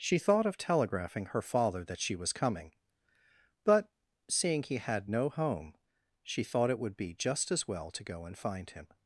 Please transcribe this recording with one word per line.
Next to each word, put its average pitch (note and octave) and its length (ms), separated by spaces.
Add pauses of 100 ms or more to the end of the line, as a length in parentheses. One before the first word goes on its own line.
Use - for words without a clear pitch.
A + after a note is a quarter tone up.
She - 140
thought G#3 300
of F#3+ 100
telegraphing G2 680
her A2+ 160
father G2 420
that F2+ 140
she - 160
was F2+ 180
coming; F2 400 (880)
but, G#3 280 (360)
seeing D#3 360
he C3 140
had G#2 340
no A#2+ 200
home, A2+ 480 (460)
she - 220
thought A#2+ 260
it B2+ 80
would A2 180
be F2 200
just - 360
as F3 160
well E2 220
to - 140
go E2+ 200
and F2 140
find F#2 320
him. - 200 (160)